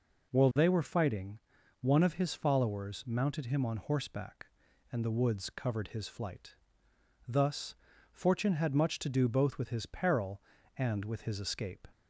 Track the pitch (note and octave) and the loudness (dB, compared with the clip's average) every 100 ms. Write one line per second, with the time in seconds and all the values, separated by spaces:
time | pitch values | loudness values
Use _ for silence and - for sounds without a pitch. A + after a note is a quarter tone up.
0 | _ _ _ B2+ C3+ C#3+ E3+ F3+ - F3 | _ _ _ 4 6 6 4 2 0 2
1 | D3+ G#2+ F#2+ G2+ _ _ _ _ B2+ C#3+ | 2 0 -6 -12 _ _ _ _ 4 4
2 | F3 - F3+ - D3+ C3+ A#2 G2+ G2 G#2 | 4 2 -4 0 2 2 2 -2 -6 -8
3 | B2 A#2 C#3 C#3 A#2+ C#3 B2 A2 - D3 | -4 -2 0 -2 -2 0 0 -4 -2 -4
4 | - G#2 F#2+ - - _ _ _ _ A#2+ | -2 -10 -10 -14 -20 _ _ _ _ -4
5 | A2+ A2+ B2 G#2 - - B2+ A2 G2 A2+ | -2 2 2 0 -6 -6 -4 -4 -4 -6
6 | - - G#2 - - - _ _ _ _ | -8 -8 -8 -8 -18 -20 _ _ _ _
7 | _ _ - B2 C#3+ - - - _ - | _ _ -2 0 2 -2 -12 -16 _ -20
8 | _ - F3+ F#3 G#3 D#3 D#3+ C#3 D#3+ - | _ -2 0 2 0 0 2 2 2 -2
9 | D3+ C3 B2 B2+ C#3 - B2 A#2+ - - | -2 2 2 4 2 0 -6 -6 -6 -2
10 | F#3 C#3 F#2+ G2+ _ _ _ - B2+ G#2 | 2 2 0 -8 _ _ _ -4 -2 -2
11 | G#2 A2+ - G2+ G2+ - G2+ - - _ | -4 -6 -4 -4 -6 -6 -8 -8 -18 _